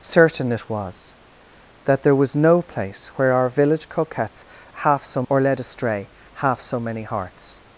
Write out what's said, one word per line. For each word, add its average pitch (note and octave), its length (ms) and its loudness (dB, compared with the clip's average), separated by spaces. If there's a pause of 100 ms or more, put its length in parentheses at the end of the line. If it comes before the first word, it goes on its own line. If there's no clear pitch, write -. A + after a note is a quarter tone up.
Certain D#3 500 4
it A2+ 180 -6
was, G2+ 440 -8 (720)
that C3+ 180 2
there C#3+ 120 6
was C3+ 200 2
no E3 260 6
place - 540 -8
where C3 160 2
our B2+ 180 2
village C#3+ 380 0
coquettes - 580 -6 (300)
half C#3+ 280 0
so - 240 -4
or C#3 140 2
led C3+ 180 0
astray A2 500 -4 (240)
half C3 260 -2
so - 200 -6
many A2+ 220 -8
hearts. - 640 -10 (140)